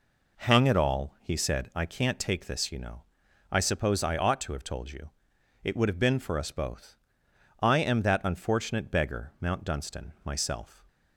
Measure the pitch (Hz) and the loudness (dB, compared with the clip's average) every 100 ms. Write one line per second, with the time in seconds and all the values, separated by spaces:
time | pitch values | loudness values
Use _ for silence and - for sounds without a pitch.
0 | _ _ _ _ - 120 135 95 71 67 | _ _ _ _ 6 8 8 6 4 2
1 | 69 _ - 82 - 69 62 85 82 - | -4 _ -4 -2 0 -2 -2 -4 -6 -2
2 | 123 - - 92 - - - 65 60 57 | -2 -2 -4 -4 -4 -6 -6 -6 -10 -14
3 | _ _ _ _ _ 95 - 101 104 101 | _ _ _ _ _ 0 0 0 2 2
4 | 82 85 104 131 - 69 - 64 62 69 | 0 0 0 0 -4 -8 -6 -8 -8 -12
5 | 73 _ _ _ _ _ - 104 110 87 | -16 _ _ _ _ _ -4 0 0 2
6 | 123 131 - 78 - - 67 58 - _ | 2 2 -2 -4 -4 -6 -6 -8 -20 _
7 | _ _ _ _ _ _ 113 143 - 120 | _ _ _ _ _ _ 2 2 2 2
8 | 101 98 95 85 - 110 - 110 - 87 | 2 2 0 -2 0 0 0 -4 0 0
9 | 73 60 64 _ 87 92 - 76 - - | 0 -4 -10 _ -4 -2 -4 -4 -6 -12
10 | 69 - 73 71 - 60 53 - _ _ | -14 -12 -8 -4 -4 -6 -10 -20 _ _
11 | _ | _